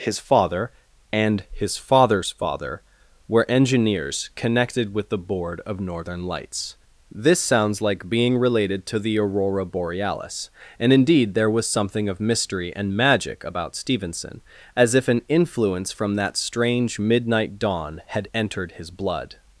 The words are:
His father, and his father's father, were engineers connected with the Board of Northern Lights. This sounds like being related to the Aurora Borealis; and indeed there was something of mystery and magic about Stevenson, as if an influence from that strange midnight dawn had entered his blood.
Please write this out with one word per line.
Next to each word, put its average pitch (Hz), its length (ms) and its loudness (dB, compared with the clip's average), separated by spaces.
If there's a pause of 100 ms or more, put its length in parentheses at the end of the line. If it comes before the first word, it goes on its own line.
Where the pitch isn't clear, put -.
His 107 160 -4
father, 95 540 2 (420)
and 107 380 2
his - 260 -6
father's 113 540 4
father, 73 500 -6 (460)
were 113 220 2
engineers 113 840 0
connected 120 600 -2
with 104 140 -4
the 110 80 -2
Board 87 460 -6
of 98 160 -8
Northern 87 460 -6
Lights. - 500 -8 (380)
This 139 260 4
sounds 107 420 2
like 101 280 -2
being 120 280 2
related 107 500 0
to 113 120 -2
the 107 200 0
Aurora 98 440 0
Borealis; 90 840 -6 (300)
and 120 120 4
indeed 131 440 6
there 110 160 4
was 113 180 0
something 104 400 -2
of 92 100 -6
mystery 101 560 -2
and 98 220 -4
magic 117 460 0
about 85 320 -6
Stevenson, - 680 -4 (340)
as 120 200 4
if 131 120 4
an 120 220 2
influence 110 640 2
from 104 240 -2
that 101 200 -2
strange 120 600 0
midnight 110 640 0
dawn 82 480 -4
had 101 260 -6
entered 104 440 -4
his 85 120 -14
blood. 87 460 -6 (240)